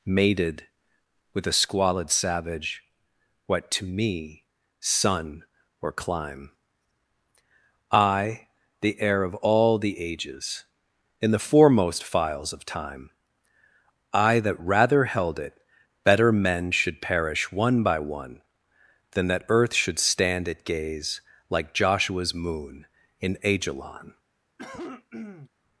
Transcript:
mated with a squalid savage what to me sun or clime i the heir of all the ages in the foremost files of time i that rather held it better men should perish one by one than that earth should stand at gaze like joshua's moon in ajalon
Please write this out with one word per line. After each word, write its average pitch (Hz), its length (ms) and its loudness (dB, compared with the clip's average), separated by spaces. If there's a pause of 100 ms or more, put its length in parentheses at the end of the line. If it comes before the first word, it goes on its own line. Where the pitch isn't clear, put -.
mated 95 580 2 (720)
with 95 100 -4
a - 80 -2
squalid 92 560 0
savage 85 720 -4 (640)
what 90 240 -2
to - 160 -4
me 92 600 -4 (340)
sun 82 640 -2 (360)
or 78 120 -4
clime 71 580 -6 (1400)
i 104 560 2 (340)
the 104 180 0
heir 101 220 0
of 92 140 -4
all 110 420 4
the 104 220 -4
ages 78 640 -10 (580)
in 110 80 2
the 107 100 2
foremost 131 640 6
files 78 480 -4
of 73 140 -16
time 69 460 -10 (1000)
i 110 280 4
that 104 200 -2
rather 113 460 4
held 87 320 -2
it 71 220 -12 (460)
better 110 260 6
men 90 400 2
should - 300 -2
perish 80 500 -2
one 117 320 2
by 82 160 2
one 69 400 -10 (720)
than 92 160 0
that 92 220 0
earth 117 240 4
should - 260 -2
stand 90 480 0
at 82 160 -8
gaze 78 560 -6 (300)
like 82 240 -2
joshua's 92 600 0
moon 76 520 -8 (340)
in 92 240 -4
ajalon 80 680 -4 (1700)